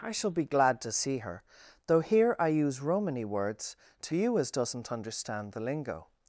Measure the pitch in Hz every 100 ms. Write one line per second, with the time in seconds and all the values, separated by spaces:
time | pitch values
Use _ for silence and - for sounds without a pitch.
0 | 226 214 208 170 143 139 131 120 117 -
1 | 135 135 107 87 _ - - _ - 165
2 | 160 220 233 - 160 156 147 131 143 190
3 | 202 127 107 101 101 107 - - _ _
4 | - 165 226 220 131 135 120 123 113 117
5 | 110 - - 107 104 110 117 151 127 82
6 | - _